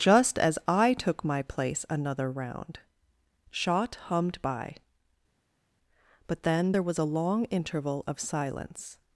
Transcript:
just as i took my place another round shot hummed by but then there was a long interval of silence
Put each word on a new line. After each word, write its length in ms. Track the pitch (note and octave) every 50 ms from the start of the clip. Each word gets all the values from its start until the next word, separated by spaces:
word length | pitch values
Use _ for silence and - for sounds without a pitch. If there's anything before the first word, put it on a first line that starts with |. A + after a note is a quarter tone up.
just 380 | - F#3+ G3+ A#3+ B3+ - - -
as 180 | - D#3+ D#3 - _
i 280 | - F3 G3 A3 B3 B3+
took 280 | - - F#3+ D#3+ - -
my 200 | D3+ C#3+ C#3 C#3
place 420 | - - - C3 B2+ D3+ - -
another 440 | - D#3+ D3 C#3+ C#3+ C3+ C3+ C3 C3
round 480 | C3 C3+ B2+ B2 - - - - - - - _ _ _ _ _ _ _ _ _ _ _ _ -
shot 580 | - - - F#3 F3 F#3 A3+ B3 - - - -
hummed 320 | F3 E3+ F3 F3+ - -
by 360 | - C3+ C3 A2+ - - - - _ _ _ _ _ _ _ _ _ _ _ _ _ _ _ _ _ _ _ _ _ _ _ _ _ _ _ _ _ -
but 160 | E3 - -
then 300 | E3 E3 E3 F3 F#3+
there 100 | F#3+ G3
was 160 | F3+ F3 E3 -
a 100 | D#3+ D3+
long 380 | D3+ D#3+ E3 F3+ G3+ A3+ A#3
interval 580 | - - F#3 D#3+ - - D#3 C#3 C#3+ C#3 C#3+ -
of 140 | - C#3+ -
silence 760 | - - - D3+ C#3+ C3+ - - - - - - - - - _ _ _ _